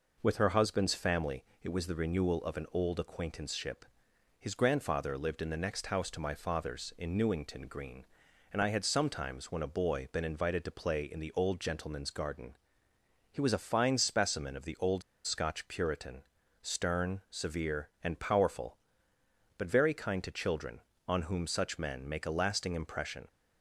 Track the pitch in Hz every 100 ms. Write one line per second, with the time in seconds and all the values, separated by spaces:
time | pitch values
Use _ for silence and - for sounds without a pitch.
0 | _ _ 110 - 107 107 107 - 98 -
1 | 98 87 73 67 _ _ 90 90 85 80
2 | 82 90 90 85 80 80 78 90 87 85
3 | 80 - 82 - 73 - 67 - - _
4 | _ _ _ _ 107 - 123 143 - 73
5 | 71 69 78 78 80 80 92 - - 98
6 | 87 - 76 73 - 82 69 62 - -
7 | 85 92 113 85 71 - 65 73 67 64
8 | - _ _ _ _ 101 101 107 - 139
9 | 147 - 67 65 - 85 76 92 87 69
10 | 67 82 82 78 87 87 85 - 87 76
11 | 71 85 78 - 92 92 - 76 78 73
12 | 71 - 76 69 60 - _ _ _ _
13 | _ _ _ - 139 107 - 113 127 131
14 | - 110 98 - 69 69 78 76 92 95
15 | - _ - - 78 - - - 85 73
16 | - 64 - _ _ _ - - 90 87
17 | 90 95 _ - 85 82 80 76 73 _
18 | 85 80 - 104 90 - 60 - _ _
19 | _ _ _ _ _ - 92 117 156 147
20 | - 95 - - 98 78 67 58 _ _
21 | - 90 80 90 82 - 95 - 78 65
22 | 67 78 - 80 95 101 95 85 80 -
23 | 76 - - _ _ _